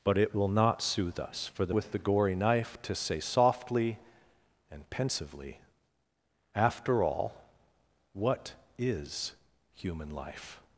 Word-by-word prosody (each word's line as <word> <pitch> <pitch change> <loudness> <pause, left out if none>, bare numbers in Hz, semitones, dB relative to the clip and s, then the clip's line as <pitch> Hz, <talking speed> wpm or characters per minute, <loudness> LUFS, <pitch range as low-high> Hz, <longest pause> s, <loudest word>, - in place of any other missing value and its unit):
But 100 -1 +4
it 105 +2 +4
will 100 -1 +2
not 110 +3 +4
soothe 90 -4 0
us - - -5
for 95 - 0
the 90 - -4
with 105 -1 0
the 105 - -2
gory 100 -2 +3
knife 115 +4 +2
to - - -4
say 80 - -1
softly 120 +2 +3 0.7
and 75 -1 -17
pensively 70 - -4 1.0
"After - - +3
all, - - 0 0.8
what - - -1 0.2
is 120 - -3 0.4
human 80 -5 -8
life? 70 -2 -11
100 Hz, 130 wpm, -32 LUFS, 85-115 Hz, 1.0 s, But